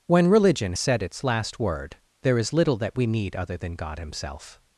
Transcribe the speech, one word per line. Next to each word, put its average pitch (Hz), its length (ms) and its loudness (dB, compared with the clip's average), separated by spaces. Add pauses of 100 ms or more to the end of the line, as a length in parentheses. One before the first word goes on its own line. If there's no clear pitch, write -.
When 175 200 6
religion 180 500 4
said 120 240 0
its - 220 -8
last 113 360 -2
word, 82 360 -2 (260)
there 127 160 4
is 113 140 -2
little 156 260 2
that 101 180 -4
we 127 100 2
need 110 300 -2
other 90 220 -6
than 85 180 -6
God 80 220 -8
Himself. 76 640 -12 (180)